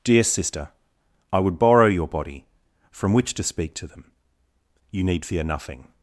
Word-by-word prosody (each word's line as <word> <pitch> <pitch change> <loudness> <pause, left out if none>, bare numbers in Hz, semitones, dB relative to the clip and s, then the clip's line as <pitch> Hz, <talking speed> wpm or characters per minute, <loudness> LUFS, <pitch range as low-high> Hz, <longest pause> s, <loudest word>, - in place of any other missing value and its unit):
Dear 115 -1 +5
sister, - - -1 0.6
I 95 - +2
would 95 -3 -1
borrow 115 0 +7
your 90 -7 +1
body, 70 -1 -9 0.4
from 95 - -2
which 125 +1 +1
to - - -5
speak 80 -2 -5
to - - -9
them. - - -24 0.8
You 95 - -5
need 90 -3 -2
fear 85 -1 -4
nothing." 75 -1 -8
95 Hz, 170 wpm, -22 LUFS, 80-115 Hz, 0.8 s, borrow